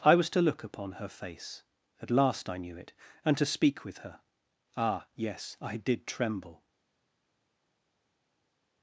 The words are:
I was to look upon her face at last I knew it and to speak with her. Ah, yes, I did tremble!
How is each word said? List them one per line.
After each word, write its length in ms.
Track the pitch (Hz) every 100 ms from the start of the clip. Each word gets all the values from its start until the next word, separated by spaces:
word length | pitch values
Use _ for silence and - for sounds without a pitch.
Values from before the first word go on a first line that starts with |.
I 120 | -
was 160 | 175 160
to 100 | 185
look 220 | 170 120
upon 300 | - - 98
her 140 | 90 101
face 540 | - 92 85 - - _ _ _ _
at 80 | 113
last 400 | 120 135 113 -
I 80 | 92
knew 180 | 87
it 160 | 87 90 _ - -
and 140 | 156 143
to 80 |
speak 400 | 143 - 151 143
with 140 | 101 -
her. 200 | 95 - _ _ _ _ _
Ah, 300 | - 113 92 -
yes, 420 | - 110 95 - -
I 160 | 123 110
did 300 | 104 120 -
tremble! 560 | - 117 104 90 - _ _ _ _ _ _ _ _ _ _ _ _ _ _ _ _ _ _ _ _ _ _